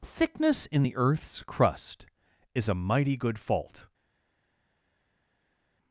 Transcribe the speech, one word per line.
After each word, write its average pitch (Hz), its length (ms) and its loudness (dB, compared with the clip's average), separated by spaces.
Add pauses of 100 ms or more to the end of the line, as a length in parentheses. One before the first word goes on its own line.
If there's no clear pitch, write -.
Thickness - 600 0
in 147 180 2
the 131 140 0
earth's 131 520 0
crust - 580 0 (480)
is 110 140 0
a 95 80 2
mighty 131 400 0
good 117 220 -2
fault. - 500 -4 (2000)